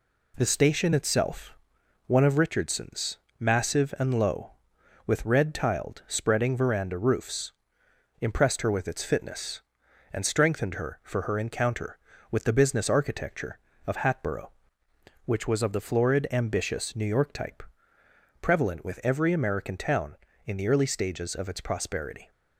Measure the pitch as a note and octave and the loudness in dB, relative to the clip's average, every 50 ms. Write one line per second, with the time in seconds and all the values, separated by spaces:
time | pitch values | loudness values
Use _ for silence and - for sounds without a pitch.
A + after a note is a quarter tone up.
0 | _ _ _ _ _ _ _ - B2+ - - - C#3 D3 D#3 - - E3+ E3+ F3 | _ _ _ _ _ _ _ -2 0 0 4 4 4 4 4 2 0 2 2 2
1 | - - - A2+ - G1+ - - - - - - _ _ _ _ _ _ _ _ | 0 0 0 0 0 0 -4 -12 -16 -20 -20 -20 _ _ _ _ _ _ _ _
2 | _ - A#2+ C3 C#3 C#3+ C#3 D3 E3 - - A2 E2+ - - - A1+ - - - | _ 2 4 6 6 6 6 4 2 2 0 -2 -2 -2 -6 -8 -8 -10 -10 -8
3 | - - - _ _ _ _ _ A#2 A2+ A2+ A#2+ A#2 - - C#3+ C#3 C#3 - - | -8 -8 -8 _ _ _ _ _ 2 2 4 4 2 2 2 2 2 0 0 -2
4 | C3 C3 B2+ A2+ G#2+ F#2+ C#2 G1+ - - - _ _ _ _ _ _ _ _ _ | 0 0 2 4 2 2 2 -2 -8 -14 -20 _ _ _ _ _ _ _ _ _
5 | _ - A2 - - A2 A#2+ C3+ D#3 D3+ D3+ - - B2 F#2+ C2 - G1+ - - | _ 0 0 0 2 4 4 4 4 2 -2 -2 0 0 0 -2 -4 -8 -12 -16
6 | _ - - - _ A2+ A2 G#2+ A#2 B2+ C3 B2 C3 B2+ A2+ G2+ F#2+ F#2 F2+ F2+ | _ -6 -6 0 _ 2 4 4 4 2 2 2 2 2 2 0 0 -2 -4 0
7 | G2+ C3 A#2+ - - - - - - - _ _ _ _ _ _ _ _ _ _ | 2 2 2 2 -2 -8 -8 -8 -8 -10 _ _ _ _ _ _ _ _ _ _
8 | _ _ _ _ - A2+ - - D3 B2+ - - - A#2 G2+ F#2+ - - D#2 - | _ _ _ _ -4 -2 2 2 2 2 2 0 0 0 0 0 -2 -4 -8 -8
9 | - - D3+ - - - - - - - - - _ _ _ _ _ _ _ _ | -2 0 0 0 0 -6 -10 -10 -10 -10 -12 -12 _ _ _ _ _ _ _ _
10 | _ _ - G2 G2 - - - D3+ D#3+ D#3 - A#2+ F#2+ E2+ - E2 C2+ - _ | _ _ -8 -4 -4 -2 2 2 2 2 2 -2 -4 -6 -4 -6 -8 -8 -10 _
11 | _ - - G2+ F2+ - G#2 G#2+ G#2+ A#2 - - A#2+ B2 A#2 - - - - _ | _ -6 -6 -4 -2 -2 -2 -2 -4 -6 -2 -2 -2 -2 -2 -4 -8 -10 -12 _
12 | _ _ - - _ _ - A2 - - A2+ C3 C#3 C3+ - A#2 - - A2 C#3 | _ _ -20 -20 _ _ -4 0 0 2 4 4 4 4 2 -2 0 2 2 2
13 | C#3+ - - - - - _ - - B1+ - _ _ _ _ _ _ - G2+ - | 2 0 -6 -6 -8 -10 _ -10 -10 -10 -12 _ _ _ _ _ _ -6 -4 0
14 | - C3+ B2+ - - E2 C#2+ G#1+ - - _ _ _ _ _ _ _ _ _ _ | 0 -2 -2 0 -4 -4 -4 -4 -10 -14 _ _ _ _ _ _ _ _ _ _
15 | _ - _ _ _ - A#2 G#2+ - - A2+ G#2 A2+ G#2+ G2+ G2+ - - A#2+ A#2 | _ -20 _ _ _ -2 -2 -2 0 -2 0 0 0 0 -2 -4 -4 0 0 2
16 | A#2+ B2+ C3+ C#3+ C#3 - B2 B2 A#2+ A2 G#2+ F#2+ - - A2+ - - - - A2 | 4 4 2 2 0 0 -2 -2 0 0 0 -2 0 -2 -4 -4 -6 -6 -4 -4
17 | G#2+ G#2 G#2 B2+ D3 - _ - - - - _ - - _ _ _ _ _ _ | -2 0 2 2 0 0 _ -8 -8 -8 -8 _ -18 -18 _ _ _ _ _ _
18 | _ _ _ _ _ _ _ _ - - F3 E3+ C3 G2 E2+ D2+ - F#2 F#2 - | _ _ _ _ _ _ _ _ 2 2 4 4 2 0 -2 -4 -8 -8 -8 -2
19 | - B2 C3+ D3 D#3+ E3 F3+ E3 B2+ G#2 G2+ G2 - - F#2+ - - - D3 A2 | 0 0 2 2 2 2 2 2 2 0 0 0 -2 -6 -8 -6 -2 0 0 0
20 | D#2 C#2+ - - - _ _ _ _ - G2+ F#2 F#2+ G#2 C#3 C#3 C#3 B2+ - - | -2 -6 -12 -20 -20 _ _ _ _ -6 -4 -2 2 2 4 4 2 0 0 -2
21 | G2+ F#2 F2+ - F2 F2 - - F#2+ F#2 F2 - - - G2 F2 - - - E2 | -2 -4 -2 -4 -6 -6 -6 -6 -6 -6 -6 -8 -4 -4 -4 -4 -4 -6 -4 -6
22 | D2 - - - - _ _ _ _ _ _ | -6 -6 -10 -14 -18 _ _ _ _ _ _